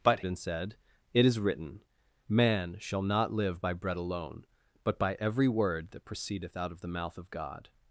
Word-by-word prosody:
"But 120 -1 +7
And 90 0 -3
said 90 +4 -5 0.4
it 120 +1 +9
is 120 -4 +6
written, 80 -7 -2 0.5
man 105 -5 +4
shall 100 -3 -3
not 105 +3 +2
live 95 -5 0
by 90 -1 -1
bread 90 0 -3
alone, 85 -4 -6 0.4
but - - +1
by 95 -1 +1
every 120 +5 +4
word 95 -5 +1
that - - -15
proceedeth 100 -4 -6
out 90 -1 -3
of 85 - -14
the 85 - -10
mouth 85 -1 -5
of 90 0 -13
God. - - -8
95 Hz, 190 wpm, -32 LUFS, 85-110 Hz, 0.5 s, it